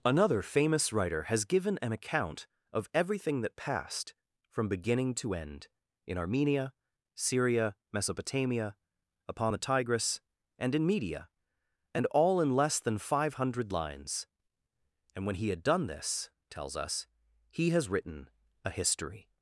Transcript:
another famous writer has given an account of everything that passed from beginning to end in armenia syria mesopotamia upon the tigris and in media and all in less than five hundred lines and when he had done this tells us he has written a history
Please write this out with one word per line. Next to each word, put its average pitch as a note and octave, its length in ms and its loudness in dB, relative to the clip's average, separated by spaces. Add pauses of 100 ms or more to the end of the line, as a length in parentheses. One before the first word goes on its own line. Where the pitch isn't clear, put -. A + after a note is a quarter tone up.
another C#3 380 6
famous D3+ 500 2
writer F2 320 0
has G#2+ 220 0
given F#3 340 0
an A#2 120 -2
account A2 560 -4 (260)
of G#2+ 180 -2
everything F3 500 0
that - 140 -2
passed - 600 -6 (340)
from A2+ 180 -2
beginning A#2 460 0
to A2 220 -2
end D2 320 -10 (400)
in F2+ 100 -2
armenia C3 560 0 (400)
syria A#2+ 640 2 (180)
mesopotamia A2 840 -2 (500)
upon A2+ 260 0
the G2+ 60 -2
tigris A#2+ 640 0 (360)
and B2+ 160 0
in D#3 120 2
media A2 420 0 (680)
and B2 120 0
all F3 340 4
in C#3 160 4
less D3 240 2
than A2 180 0
five C#3+ 360 0
hundred A#2+ 400 -2
lines D2 560 -6 (880)
and F#2+ 100 -4
when G2+ 100 0
he G#2 140 -2
had F2 140 -4
done D#3 240 2
this - 420 -6 (180)
tells C#2+ 280 -10
us - 320 -6 (420)
he E3 220 0
has D#3+ 180 2
written E2 400 -4 (340)
a F#2 60 -2
history - 580 -4 (140)